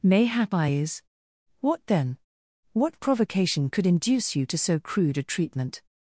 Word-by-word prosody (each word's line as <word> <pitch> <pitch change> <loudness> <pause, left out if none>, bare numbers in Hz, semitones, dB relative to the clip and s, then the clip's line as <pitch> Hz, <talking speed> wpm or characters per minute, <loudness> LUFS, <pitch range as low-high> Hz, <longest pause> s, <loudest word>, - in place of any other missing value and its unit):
"Mayhap 220 +2 +4
I 155 -5 +2
is. 145 +3 -2 0.6
What 300 +4 -1
then?" 135 - +1 0.5
"What 290 +8 0
provocation 190 - +1
could 190 +6 0
induce 210 +5 +2
you 135 -2 0
to 170 - -2
so 160 +1 +2
crude 155 -4 -1
a 140 - -1
treatment?" 135 -6 -4
180 Hz, 150 wpm, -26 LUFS, 145-225 Hz, 0.6 s, Mayhap